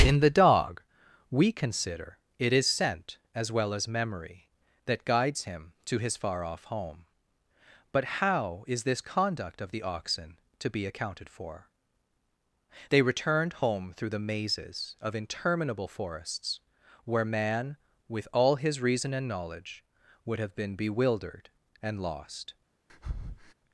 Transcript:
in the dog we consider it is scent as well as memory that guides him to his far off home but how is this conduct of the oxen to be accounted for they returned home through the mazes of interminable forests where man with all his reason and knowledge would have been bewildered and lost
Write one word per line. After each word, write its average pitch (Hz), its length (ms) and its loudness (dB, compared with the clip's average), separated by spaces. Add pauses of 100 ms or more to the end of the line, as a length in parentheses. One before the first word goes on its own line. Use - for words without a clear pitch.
in 139 160 6
the 147 120 8
dog 147 500 6 (480)
we 165 220 4
consider 90 640 -6 (220)
it 123 120 2
is 131 160 4
scent - 520 -2 (160)
as 113 160 -2
well 110 200 2
as 104 160 -2
memory 98 600 -4 (400)
that 120 180 -2
guides 127 380 2
him 82 300 -12 (120)
to 120 140 0
his 117 180 -2
far 90 260 -4
off 82 240 -8
home 85 380 -8 (880)
but 135 140 2
how 113 600 0
is 123 180 -2
this 131 180 0
conduct 156 580 -2
of 98 120 -8
the 110 100 -6
oxen 85 580 -6 (200)
to 117 100 -2
be 101 160 -2
accounted 98 420 -6
for 85 400 -12 (1200)
they 139 120 8
returned 156 640 2
home 98 320 0
through 110 160 -6
the 104 140 -4
mazes 104 760 -4
of 110 140 -4
interminable 117 720 -2
forests - 720 -8 (460)
where 113 200 2
man 110 520 0 (320)
with 110 240 -4
all 131 240 6
his 143 240 0
reason 123 320 2
and 131 160 -4
knowledge 87 560 -8 (400)
would 113 160 -2
have 104 160 -4
been 101 180 -2
bewildered 107 720 0 (320)
and 107 200 -4
lost 78 540 -8 (1200)